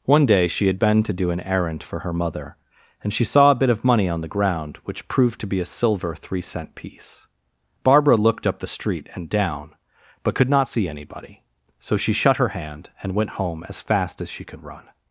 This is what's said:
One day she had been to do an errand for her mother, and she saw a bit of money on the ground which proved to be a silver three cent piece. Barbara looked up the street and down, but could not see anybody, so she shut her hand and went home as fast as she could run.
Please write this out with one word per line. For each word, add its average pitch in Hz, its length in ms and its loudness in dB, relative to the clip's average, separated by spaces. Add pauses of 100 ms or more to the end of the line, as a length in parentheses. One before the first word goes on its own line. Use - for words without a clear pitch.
One 147 200 6
day 95 220 4
she - 180 -2
had 95 140 2
been 107 240 4
to 104 100 -2
do 90 160 -2
an 87 100 -2
errand 87 440 -2
for - 160 -8
her 87 140 -6
mother, 82 440 -4 (460)
and 104 100 -4
she - 100 0
saw 143 280 6
a 131 80 0
bit 127 100 2
of 113 140 0
money 113 260 2
on 82 120 -2
the 82 60 -6
ground 82 600 -2
which - 240 -10
proved 123 320 2
to 104 60 -6
be 95 120 0
a 87 60 -2
silver 95 500 0
three 92 260 -6
cent - 320 -10
piece. - 540 -18 (560)
Barbara 139 320 6
looked 107 320 2
up 92 120 -2
the 90 80 -6
street - 460 -4
and 85 140 -8
down, 80 480 -2 (480)
but 107 120 -2
could 127 140 2
not 139 200 2
see 104 200 -2
anybody, - 560 -12 (360)
so - 180 -2
she 104 160 0
shut 135 240 2
her 120 120 2
hand 80 420 -10 (120)
and 95 120 -4
went 104 260 -2
home 85 260 -4
as - 140 -10
fast 95 400 -2
as 90 80 -6
she - 160 -12
could 76 180 -16
run. 73 220 -16 (260)